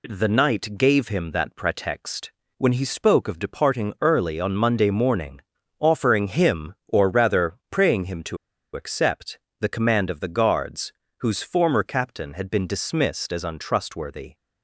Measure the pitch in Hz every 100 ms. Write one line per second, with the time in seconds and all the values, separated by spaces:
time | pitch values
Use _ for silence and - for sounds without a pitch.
0 | - 95 104 113 147 107 - 101 131 143
1 | 123 104 82 82 76 - 87 - - 76
2 | - - - _ _ _ 127 123 135 -
3 | 220 160 - 82 101 - 143 127 104 -
4 | 151 147 85 78 92 98 117 117 104 101
5 | 127 107 73 69 _ _ _ _ 156 160
6 | 127 107 101 113 170 85 78 - _ 107
7 | 98 107 117 95 85 - _ - 190 110
8 | 92 85 - 87 _ _ _ 71 - -
9 | 143 - - - _ _ 107 - 113 110
10 | 90 80 92 87 110 80 69 - - _
11 | _ _ 120 101 - 175 170 123 - 135
12 | 127 - 73 78 95 104 90 98 - 160
13 | 113 - - 87 85 80 - 107 - 85
14 | 73 73 67 _ _ _